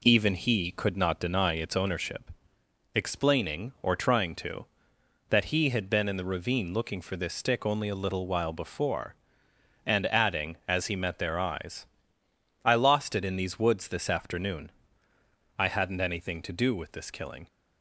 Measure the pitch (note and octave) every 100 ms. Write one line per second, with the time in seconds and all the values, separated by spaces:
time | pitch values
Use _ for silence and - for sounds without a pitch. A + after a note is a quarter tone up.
0 | A#2+ A#2 G#2 F2+ - A2 E2+ - G#2+ F#2
1 | F2 D#2 F2 F#2+ F#2 D#2+ D#2+ F#2+ G2 E2
2 | - - - - _ _ _ _ _ A2+
3 | - - C#3 C#3 F2+ D2+ A#2 - F#2+ F2+
4 | - A#2+ F2+ D#2 - F#2 - _ _ _
5 | _ _ _ G#2+ - D#3 D3 A#2+ G2 G#2+
6 | G#2 F#2+ F#2 F#2 F#2 C3 F2 G#2 - F#2+
7 | - F2+ F2 - - B2 G#2+ G#2+ G#2 G2
8 | F#2+ F#2+ F#2 F2 E2 D#2+ E2 - D3 D#2+
9 | - - _ _ _ _ _ _ - G#2+
10 | G2 A2 A2 E2 D2+ E2 - F#2 - G2
11 | F#2 E2 E2+ E2 F#2 D2 - - - _
12 | _ _ _ _ _ _ - A#2+ C3+ D3
13 | - A2 F#2+ F#2+ F#2 - A2+ G#2 - F2+
14 | - E2+ - F2 G2 E2 D2 _ _ _
15 | _ _ _ _ _ - F#2+ G#2 F#2 F#2
16 | F#2 E2+ - E2 - F2+ B2+ G2+ D#2 F2
17 | - - C#2+ C2 E2 _ _ _